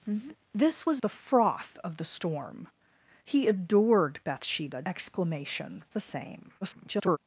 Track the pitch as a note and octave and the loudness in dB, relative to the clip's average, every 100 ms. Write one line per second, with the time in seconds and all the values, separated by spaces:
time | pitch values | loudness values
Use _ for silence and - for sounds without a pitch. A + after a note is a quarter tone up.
0 | - G#3 C4+ - _ G#3 D#4 - - C#4 | -4 -4 -6 -16 _ 2 2 4 -2 0
1 | G#3 - - B3+ G#3 A#2 - - F#3 D#3 | -2 -4 2 4 4 0 -10 -10 -10 -6
2 | D#3+ - F3 D3+ A2+ - - _ _ _ | -6 -4 -2 -4 -8 -12 -16 _ _ _
3 | _ _ - C#4 A#3 F#3+ F3 G#3 A3 G#3+ | _ _ 0 2 4 2 4 4 6 6
4 | D3+ D3 - C3+ - - D3 C3+ E3 F3 | 4 -2 -6 -4 -4 -4 -4 -6 -6 -4
5 | - - F3 D#3 C#3+ - - - - G#3+ | -4 -2 -2 -2 -6 -8 -8 -12 -8 -8
6 | - C#3 - - - _ F#3+ - - G#3 | -6 -8 -10 -16 -20 _ -8 -8 -4 0
7 | G3+ E3 | 2 0